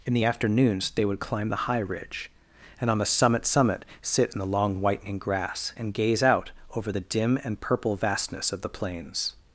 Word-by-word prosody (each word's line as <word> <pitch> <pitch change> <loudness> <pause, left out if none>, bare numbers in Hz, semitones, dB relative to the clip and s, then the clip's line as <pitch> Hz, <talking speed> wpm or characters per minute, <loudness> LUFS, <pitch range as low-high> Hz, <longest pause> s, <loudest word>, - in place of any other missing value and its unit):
In 125 - -1
the 120 -2 +3
afternoons 115 -3 +3
they 110 - +1
would 100 -1 -1
climb 110 -1 -3
the 100 - -2
high 120 -1 +1
ridge, 95 -4 -7 0.5
and 120 - +1
on 110 -1 +2
the 105 - +1
summit 115 +1 +4
summit - - +3 0.2
sit - - +2
in - - -6
the 95 - -4
long 100 0 0
whitening 100 0 -1
grass 95 -1 -3
and 110 -4 -6
gaze 110 +3 +2
out 130 - +4 0.2
over 105 - -4
the 100 -1 -2
dim 110 +7 +1
and 110 -4 -5
purple 115 -4 0
vastness - - -1
of - - -5
the - - -6
plains. 90 -2 -4
105 Hz, 200 wpm, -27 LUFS, 100-115 Hz, 0.5 s, summit